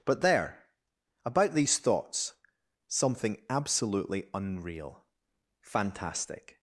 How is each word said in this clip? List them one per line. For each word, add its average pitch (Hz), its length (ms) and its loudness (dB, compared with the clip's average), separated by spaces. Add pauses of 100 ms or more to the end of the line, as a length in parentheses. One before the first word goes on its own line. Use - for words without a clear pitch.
But 135 160 2
there 131 440 2 (600)
about 180 280 4
these 151 240 4
thoughts - 560 0 (540)
something 120 600 -2
absolutely 101 840 -2
unreal, 87 720 -6 (580)
fantastic. - 1000 -4 (140)